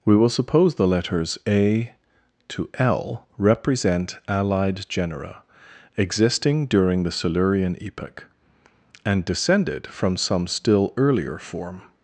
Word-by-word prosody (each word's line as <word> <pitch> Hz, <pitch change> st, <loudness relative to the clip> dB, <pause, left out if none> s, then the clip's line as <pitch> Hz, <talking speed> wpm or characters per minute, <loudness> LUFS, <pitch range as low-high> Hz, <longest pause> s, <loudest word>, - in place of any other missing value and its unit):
We 105 Hz, -, +6 dB
will 115 Hz, +3 st, +6 dB
suppose 155 Hz, +8 st, +3 dB
the 95 Hz, -, +2 dB
letters 90 Hz, -2 st, -1 dB
A 105 Hz, +3 st, +2 dB, 0.6 s
to -, -, -7 dB
L -, -, -1 dB
represent 105 Hz, -4 st, +1 dB
allied 100 Hz, -1 st, -1 dB
genera 85 Hz, -8 st, -6 dB, 0.5 s
existing 115 Hz, +9 st, +1 dB
during 95 Hz, -6 st, +2 dB
the 85 Hz, -, -3 dB
Silurian 90 Hz, +2 st, 0 dB
epoch, -, -, -13 dB, 0.8 s
and 100 Hz, -4 st, 0 dB
descended 180 Hz, -, 0 dB
from 95 Hz, -3 st, -2 dB
some 90 Hz, -1 st, -1 dB
still 100 Hz, +2 st, +1 dB
earlier 135 Hz, 0 st, +1 dB
form. 90 Hz, +1 st, -11 dB
100 Hz, 115 wpm, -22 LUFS, 90-115 Hz, 0.8 s, We